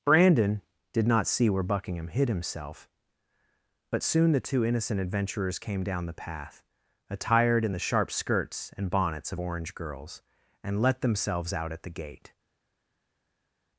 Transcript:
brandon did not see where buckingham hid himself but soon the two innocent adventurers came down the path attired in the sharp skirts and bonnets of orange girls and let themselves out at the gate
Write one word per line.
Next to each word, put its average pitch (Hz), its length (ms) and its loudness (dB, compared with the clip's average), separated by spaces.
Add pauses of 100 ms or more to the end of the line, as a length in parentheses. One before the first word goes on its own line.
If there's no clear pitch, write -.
brandon 143 580 6 (320)
did 113 140 2
not 117 200 4
see 117 220 2
where 95 140 2
buckingham 90 440 -4
hid 117 200 0
himself 82 640 -6 (1000)
but - 120 -2
soon 165 300 4
the 139 80 2
two 123 240 0
innocent 113 360 0
adventurers 95 580 -2
came 95 260 -4
down 90 220 -2
the 85 80 -6
path - 500 -12 (460)
attired 117 540 2
in 101 100 0
the 90 60 -2
sharp 107 320 0
skirts - 640 -4
and 98 140 -2
bonnets 85 420 -2
of 85 80 -6
orange 85 340 -6
girls 76 480 -10 (420)
and 101 200 -2
let 131 180 2
themselves 92 520 -2
out 80 200 -4
at 82 100 -10
the 90 80 -10
gate 76 420 -12 (1500)